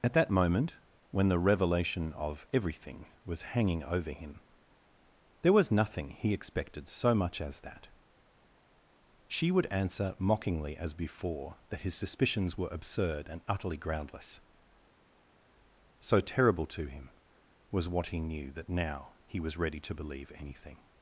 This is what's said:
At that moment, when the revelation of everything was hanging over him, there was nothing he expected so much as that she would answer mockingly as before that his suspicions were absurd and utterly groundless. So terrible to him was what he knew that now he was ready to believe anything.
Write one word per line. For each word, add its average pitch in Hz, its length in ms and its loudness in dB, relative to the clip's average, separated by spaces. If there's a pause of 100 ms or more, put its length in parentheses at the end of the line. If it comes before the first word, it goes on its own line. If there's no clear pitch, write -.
At 123 100 2
that 160 180 4
moment, 92 460 4 (340)
when 95 160 4
the 90 100 6
revelation 87 760 4
of 73 380 -6
everything 82 540 -4 (180)
was - 300 -6
hanging 95 300 2
over 85 260 -2
him, 73 320 -12 (1000)
there 175 100 8
was 202 180 6
nothing 101 380 2
he 107 240 0
expected - 540 -6
so - 260 2
much 95 260 2
as 73 200 -6
that - 300 -16 (1400)
she - 220 0
would 185 180 4
answer 95 520 0
mockingly 90 560 0
as 80 180 -6
before 78 640 -6 (140)
that - 120 -8
his 92 120 -2
suspicions 98 640 0
were 90 140 -2
absurd 82 580 -2
and 82 180 -10
utterly 98 300 -4
groundless. 78 640 -6 (1600)
So - 200 4
terrible 92 480 4
to 76 200 -8
him 67 240 -14 (600)
was 90 160 0
what 87 200 0
he 85 120 -4
knew 78 340 -6
that 80 160 -10
now 80 480 -4 (100)
he 98 120 -6
was 80 160 -4
ready 80 260 -2
to - 120 -8
believe 73 400 -10
anything. 71 520 -14 (160)